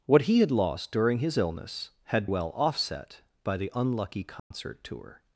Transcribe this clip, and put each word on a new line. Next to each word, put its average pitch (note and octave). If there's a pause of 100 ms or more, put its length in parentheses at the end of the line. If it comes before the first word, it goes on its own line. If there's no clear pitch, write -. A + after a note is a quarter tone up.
What C#3+
he A3
had F#3+
lost F#2
during A#2
his D3
illness - (120)
had A2
well F2+
offset - (200)
by F#2+
the G2
unlucky A2+
concert -
tour. - (140)